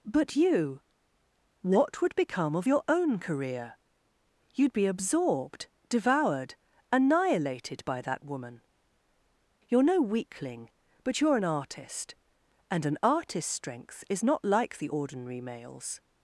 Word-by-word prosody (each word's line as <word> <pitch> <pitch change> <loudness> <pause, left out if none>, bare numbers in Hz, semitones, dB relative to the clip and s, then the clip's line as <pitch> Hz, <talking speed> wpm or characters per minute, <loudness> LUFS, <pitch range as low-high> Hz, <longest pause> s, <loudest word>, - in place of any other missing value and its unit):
But 275 +6 +1
you 165 - +3 0.8
what 200 - +3
would 355 0 +1
become 180 - 0
of 180 +8 -2
your 285 +2 +4
own 300 - +3
career? 130 -8 -6 0.8
You'd 275 0 +3
be 205 -4 +2
absorbed, 195 - 0 0.2
devoured, 240 - +2 0.3
annihilated 260 - +2
by 130 -3 -4
that 130 +3 -5
woman. 125 -5 -11 1.1
You're 250 +2 +5
no 355 +4 +5
weakling, 140 - -3 0.3
but 260 +2 -1
you're 300 -2 +5
an 215 - +1
artist 150 -5 -5 0.6
and 165 -5 -1
an 150 +1 -1
artist's 225 - +1
strength 125 -4 -8
is 200 +1 -2
not 285 -4 +2
like 210 +4 +2
the 150 - -5
ordinary 130 -4 -6
male's. 120 - -9
190 Hz, 125 wpm, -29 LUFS, -, 1.1 s, You're